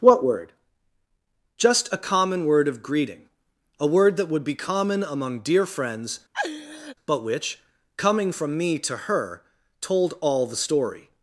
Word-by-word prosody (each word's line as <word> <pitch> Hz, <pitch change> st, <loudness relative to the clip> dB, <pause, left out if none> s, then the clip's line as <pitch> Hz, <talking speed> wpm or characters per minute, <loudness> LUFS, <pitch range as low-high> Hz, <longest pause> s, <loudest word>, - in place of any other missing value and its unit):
"What 250 Hz, 0 st, +9 dB
word?" 485 Hz, 0 st, -1 dB, 1.1 s
"Just 240 Hz, 0 st, +5 dB
a -, -, +1 dB
common 185 Hz, -3 st, +1 dB
word 150 Hz, -1 st, +5 dB
of 125 Hz, -6 st, -3 dB
greeting, 145 Hz, 0 st, -3 dB, 0.5 s
a 145 Hz, -, +2 dB
word 195 Hz, +5 st, +5 dB
that 200 Hz, -2 st, 0 dB
would 155 Hz, -2 st, -1 dB
be 145 Hz, 0 st, -3 dB
common 195 Hz, +4 st, -1 dB
among 135 Hz, -7 st, -5 dB
dear 180 Hz, -, +3 dB
friends, 120 Hz, -, -5 dB, 0.9 s
but -, -, -1 dB
which, 465 Hz, -, -4 dB, 0.4 s
coming 200 Hz, -1 st, +2 dB
from 155 Hz, -3 st, -4 dB
me 165 Hz, -2 st, 0 dB
to -, -, -2 dB
her, -, -, -3 dB, 0.4 s
told 185 Hz, -3 st, +1 dB
all 135 Hz, -4 st, +1 dB
the 120 Hz, -, -11 dB
story. 150 Hz, +3 st, -1 dB
165 Hz, 150 wpm, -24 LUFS, 145-195 Hz, 1.1 s, What